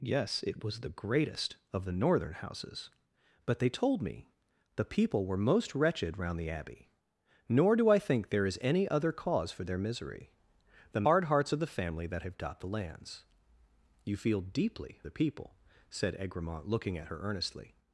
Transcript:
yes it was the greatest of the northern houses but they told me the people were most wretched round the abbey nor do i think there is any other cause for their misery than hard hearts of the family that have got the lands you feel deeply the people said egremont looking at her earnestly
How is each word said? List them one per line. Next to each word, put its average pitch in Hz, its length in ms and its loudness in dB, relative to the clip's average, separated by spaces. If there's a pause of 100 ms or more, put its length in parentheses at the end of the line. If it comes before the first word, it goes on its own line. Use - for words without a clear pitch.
yes 123 380 0
it - 220 -4
was 107 160 -4
the - 180 -8
greatest - 600 0 (140)
of 95 140 -2
the 92 60 -2
northern 95 420 2
houses - 560 -12 (560)
but 120 140 0
they 123 100 2
told 240 320 0
me 64 260 -6 (480)
the 113 80 0
people 117 440 2
were 95 100 0
most 135 380 4
wretched 139 420 0
round 87 220 -2
the 82 100 -4
abbey - 400 -8 (580)
nor 165 280 6
do 226 120 6
i 208 120 8
think 120 320 0
there 101 160 4
is 95 160 -2
any 180 260 2
other 151 220 2
cause 143 400 -2
for - 120 -10
their 90 140 -2
misery 92 540 -6 (600)
than 104 140 2
hard 170 200 6
hearts 147 280 4
of 147 60 0
the 160 80 0
family 85 400 -4
that 85 160 -4
have 87 160 -10
got 76 220 -8
the 90 60 -8
lands - 580 -8 (800)
you 101 120 -2
feel 107 240 0
deeply 113 600 -4
the 76 80 -10
people - 440 -4 (340)
said - 280 -2
egremont 82 500 -6
looking 104 320 -2
at 78 80 -10
her 80 140 -10
earnestly - 540 -6 (200)